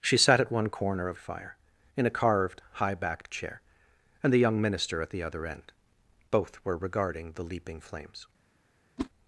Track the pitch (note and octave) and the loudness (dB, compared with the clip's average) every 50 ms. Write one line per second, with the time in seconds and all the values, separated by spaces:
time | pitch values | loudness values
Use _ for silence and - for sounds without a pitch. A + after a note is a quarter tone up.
0 | - - C#3 A#2+ - - C3 A#2+ A#2+ - A#2 A2+ A2 G#2+ - - G2+ G2 G2 F#2 | 2 2 4 6 6 6 6 6 4 2 0 0 0 -2 -2 -2 -2 -2 -2 -2
1 | F2+ F2+ E2+ - - - E2+ F2 - - - _ _ _ _ _ _ _ _ - | -4 -4 -6 -8 -10 -10 -10 -10 -12 -16 -18 _ _ _ _ _ _ _ _ 0
2 | B2 A#2 - - B2 A#2 G#2+ G2 F#2+ F#2 - - - - - - G#2 G2 G2 F2 | 0 0 2 4 4 4 4 4 2 0 -4 -10 -20 -18 -4 -2 -2 -2 -2 -2
3 | F#2+ E2+ D#2+ - - - - - - - - - _ _ _ _ _ _ _ _ | -4 -4 -4 -6 -10 -14 -10 -10 -8 -10 -10 -14 _ _ _ _ _ _ _ _
4 | _ _ _ _ - C#3 B2+ B2 A#2+ A2+ A2 G#2+ G#2+ G#2+ G2 - - - F2+ E2 | _ _ _ _ 2 4 6 6 6 4 4 2 2 2 0 -2 -4 -4 -4 -4
5 | D#2+ - - F#2+ E2+ D#2+ - D#2+ D#2+ E2 D2+ C2 _ - _ _ _ _ _ _ | -4 -4 -6 -6 -6 -6 -6 -6 -8 -8 -8 -10 _ -20 _ _ _ _ _ _
6 | _ _ _ _ _ _ - G#2+ F2 - - - _ G2 F2 E2 F#2 F#2 - G#2+ | _ _ _ _ _ _ 2 2 2 0 -10 -10 _ -4 -4 -4 -4 -4 -2 -2
7 | G2 F#2 D#2+ D#2+ E2 E2 D#2+ F#2 F2 E2 F2+ E2 - - D#2+ D#2 - - - D#2 | -2 -2 -2 -8 -10 -10 -10 -10 -8 -8 -8 -10 -10 -10 -14 -14 -12 -12 -12 -12
8 | - - - - - _ _ _ _ _ _ _ _ _ _ _ _ _ _ - | -12 -14 -18 -20 -20 _ _ _ _ _ _ _ _ _ _ _ _ _ _ -10
9 | C4 - _ _ _ | -10 -10 _ _ _